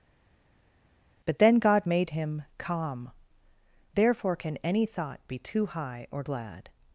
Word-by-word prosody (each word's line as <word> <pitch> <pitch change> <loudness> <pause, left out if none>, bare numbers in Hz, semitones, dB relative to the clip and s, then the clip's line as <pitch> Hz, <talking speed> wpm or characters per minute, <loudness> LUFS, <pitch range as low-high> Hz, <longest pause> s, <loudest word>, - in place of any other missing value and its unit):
But - - -2
then 220 +2 +9
God 210 -4 +5
made 175 0 +1
him; 150 -1 -4
calm, 155 -8 -5 0.8
therefore, 205 -4 +3
can 155 -4 -6
any 210 +7 +2
thought 170 -9 -7
be 130 -1 -8
too 215 - -1
high 130 -9 -8
or 140 0 -6
glad? 120 - -8
165 Hz, 130 wpm, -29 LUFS, 140-205 Hz, 0.8 s, then